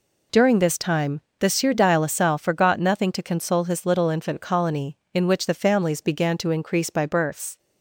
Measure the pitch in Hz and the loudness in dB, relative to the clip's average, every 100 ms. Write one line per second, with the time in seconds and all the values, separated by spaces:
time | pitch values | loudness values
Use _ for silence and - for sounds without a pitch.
0 | _ _ _ 220 254 220 180 - - 160 | _ _ _ 4 4 4 2 0 -2 -2
1 | 143 147 _ _ 196 - 269 240 190 165 | -2 -6 _ _ -2 0 0 2 4 4
2 | 156 - 175 151 - 160 185 - 180 202 | 0 0 0 0 -4 2 2 2 0 0
3 | 190 185 - 170 - 175 175 175 175 180 | -2 -4 -6 -6 -2 -2 0 -4 0 0
4 | 170 160 165 147 - 175 170 151 139 - | 0 -2 -4 -8 -4 -2 0 -2 -6 -12
5 | _ 180 180 185 - 165 202 202 170 151 | _ -2 0 0 0 0 2 2 0 -2
6 | - 151 170 165 170 160 - 170 160 165 | -4 -2 -2 0 -2 -2 -2 -2 -2 -4
7 | 147 170 151 - - - _ _ | -2 0 -2 -6 -14 -14 _ _